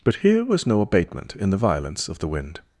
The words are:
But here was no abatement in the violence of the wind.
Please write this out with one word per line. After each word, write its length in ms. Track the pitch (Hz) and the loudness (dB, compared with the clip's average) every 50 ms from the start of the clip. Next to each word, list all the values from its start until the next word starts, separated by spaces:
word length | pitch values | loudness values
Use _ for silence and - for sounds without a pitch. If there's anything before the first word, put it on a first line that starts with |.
| _ | _
But 140 | 120 110 | 0 0
here 260 | - - 196 220 226 233 | 4 4 4 4 4 2
was 220 | 262 208 170 - | 0 0 0 2
no 160 | 127 110 104 | 2 2 2
abatement 540 | 104 - - 92 87 - - 65 - - - | 2 4 2 2 2 2 -6 -14 -12 -12 -8
in 160 | - 101 98 | -2 0 0
the 60 | 95 | 0
violence 520 | 98 117 104 80 73 71 71 76 - - - | 2 2 0 0 0 -4 -6 -8 -8 -10 -10
of 100 | 85 - | -8 -8
the 80 | - | -6
wind. 340 | 78 78 76 71 71 82 - _ _ _ _ | -4 -4 -6 -6 -8 -14 -18 _ _ _ _